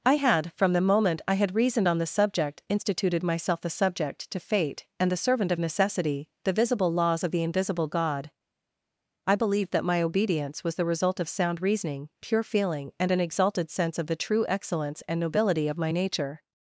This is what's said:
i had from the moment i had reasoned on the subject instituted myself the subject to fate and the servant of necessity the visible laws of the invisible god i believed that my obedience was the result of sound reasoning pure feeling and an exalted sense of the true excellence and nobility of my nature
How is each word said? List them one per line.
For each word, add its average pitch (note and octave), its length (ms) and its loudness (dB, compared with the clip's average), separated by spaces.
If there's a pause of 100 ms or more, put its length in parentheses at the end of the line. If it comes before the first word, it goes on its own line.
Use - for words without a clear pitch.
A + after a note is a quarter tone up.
i C4 120 6
had F#3+ 420 2
from F#3 160 4
the F3+ 80 4
moment F#3+ 480 4
i F#3+ 60 2
had F#3+ 200 2
reasoned A3+ 320 2
on E3+ 140 2
the E3 80 0
subject E3+ 640 0
instituted F#3 520 0
myself E3 400 -2
the E3+ 80 -4
subject F3 600 -2
to F#3 80 -6
fate F3 480 -2 (100)
and F3+ 140 2
the F3+ 60 0
servant A3+ 340 0
of E3+ 80 0
necessity D#3+ 720 -2 (160)
the F#3+ 80 2
visible G3 400 2
laws E3+ 320 0
of D#3+ 80 -2
the E3+ 100 0
invisible E3+ 460 -2
god D3+ 420 -4 (960)
i G3 80 4
believed G3+ 380 0
that E3+ 120 2
my F3 160 2
obedience E3 640 0
was E3 120 -2
the F3 100 0
result E3+ 340 0
of E3+ 100 -2
sound F3 320 -2
reasoning E3 480 -2 (140)
pure A3 200 0
feeling E3+ 560 -2
and F#3 120 0
an F3+ 100 2
exalted F3+ 480 0
sense E3 300 -2
of D#3 80 -4
the D#3+ 80 -2
true A3 340 -2
excellence D#3 580 -4
and E3 120 -2
nobility E3+ 480 0
of D3 100 -2
my D#3+ 140 -2
nature E3 500 -4 (260)